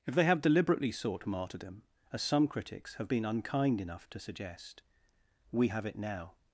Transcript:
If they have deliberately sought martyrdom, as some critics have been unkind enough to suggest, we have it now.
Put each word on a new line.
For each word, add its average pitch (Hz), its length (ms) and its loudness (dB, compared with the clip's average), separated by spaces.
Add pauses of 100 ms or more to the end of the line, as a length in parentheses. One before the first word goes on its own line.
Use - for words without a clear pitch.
If 131 100 -4
they 170 100 6
have 170 160 4
deliberately 160 500 4
sought - 340 -4
martyrdom, 92 580 -6 (280)
as 127 120 -6
some 147 240 4
critics - 480 -8
have 104 140 -8
been 113 180 2
unkind 117 540 0
enough 85 300 -10
to - 100 -12
suggest, - 640 -12 (720)
we 120 160 4
have 107 200 -2
it 104 120 -6
now. 101 380 -8 (180)